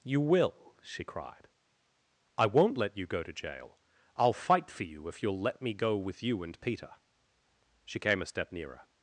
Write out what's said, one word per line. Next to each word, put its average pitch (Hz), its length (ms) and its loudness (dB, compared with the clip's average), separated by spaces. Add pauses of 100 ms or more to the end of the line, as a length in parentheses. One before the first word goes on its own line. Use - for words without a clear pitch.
"You 135 180 2
will!" 147 600 2
she - 220 -10
cried. - 440 -12 (880)
"I 113 80 6
won't 160 320 4
let 104 200 -2
you 95 80 -4
go 85 180 -4
to 78 100 -10
jail. 65 440 -12 (380)
I'll 120 180 6
fight 180 360 0
for - 140 -8
you 78 240 -10
if - 160 -8
you'll 98 160 0
let 110 220 -2
me 123 120 -4
go 107 240 0
with 95 240 -6
you 113 220 -2
and 82 180 -10
Peter!" - 300 -6 (920)
She - 140 -10
came 101 220 2
a 87 40 -4
step - 280 -8
nearer. 73 300 -10 (220)